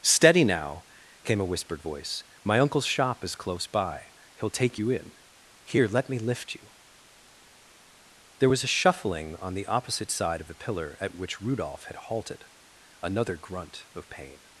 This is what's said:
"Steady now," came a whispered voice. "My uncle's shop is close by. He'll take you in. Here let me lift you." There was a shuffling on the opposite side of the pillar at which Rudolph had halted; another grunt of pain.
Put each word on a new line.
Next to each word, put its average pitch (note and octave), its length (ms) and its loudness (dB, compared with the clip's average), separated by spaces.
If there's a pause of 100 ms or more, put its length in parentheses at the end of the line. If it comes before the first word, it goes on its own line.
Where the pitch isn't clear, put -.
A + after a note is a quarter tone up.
"Steady E3+ 420 8
now," D#2+ 420 0 (380)
came G#2+ 160 2
a G2 60 0
whispered E2+ 360 -4
voice. D2+ 420 -8 (200)
"My G#2+ 160 4
uncle's C#3+ 260 4
shop C3 380 0
is F2 120 -6
close F2 320 -6
by. F2+ 460 -4 (260)
He'll A2 100 -2
take B2 300 0
you G#2+ 120 0
in. G2 240 -4 (500)
Here - 240 4
let A#2+ 220 0
me C3 80 -4
lift A#2 380 -4
you." - 160 -20 (1700)
There C3 100 8
was C3 140 4
a C3+ 60 -2
shuffling E2 680 0
on F#2 180 -6
the G2 120 -4
opposite - 440 -2
side E2+ 300 0
of D#2+ 100 -14
the E2 60 -14
pillar E2 460 -6
at G2 140 -6
which F2+ 260 -8
Rudolph G2 440 -4
had - 120 -14
halted; - 480 -8 (580)
another F#2+ 340 0
grunt F2+ 580 -12
of - 160 -12
pain. C2+ 360 -16 (140)